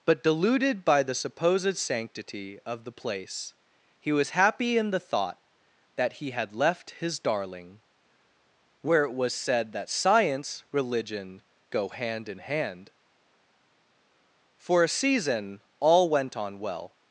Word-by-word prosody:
But 165 -1 +3
deluded 205 +8 +3
by 145 -5 +6
the 130 -1 -4
supposed 180 +8 +1
sanctity 105 - -5
of 115 0 -7
the 125 - -11
place, 95 -4 -7 0.5
he 150 - -3
was 145 -1 +2
happy 220 +6 +4
in 215 -2 +1
the 185 - +1
thought 180 - -3 0.6
that - - 0
he 140 -3 -8
had 110 -4 -4
left 155 +10 0
his 170 -3 -4
darling 95 0 -4 1.0
where 155 +1 +4
it 145 - -2
was 125 0 -1
said 115 -3 -1
that - - -7
'science 185 -9 +3
religion 110 -8 -3 0.3
go - - -2
hand 115 -3 -6
in 95 - -10
hand.' 100 -7 -5 1.6
For 175 -1 +4
a - - +3
season, 150 - +1 0.2
all 170 +5 +7
went 140 -4 0
on 100 -2 -6
well. 105 - -8
140 Hz, 135 wpm, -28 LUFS, 110-175 Hz, 1.6 s, all